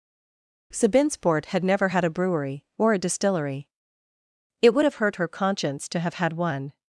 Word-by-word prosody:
Sabinsport 235 - +2
had 185 -2 -2
never 195 0 +2
had 180 -2 0
a 170 - +2
brewery 160 -6 -3
or 220 +1 +4
a - - +1
distillery. 165 -6 -2 0.9
It 235 0 +9
would 295 +4 +3
have 290 - +2
hurt 210 -3 0
her 170 -3 -2
conscience 190 -6 -3
to 180 - -3
have 170 0 -4
had 165 -2 -1
one. 145 -5 -4
180 Hz, 165 wpm, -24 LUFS, 160-200 Hz, 0.9 s, It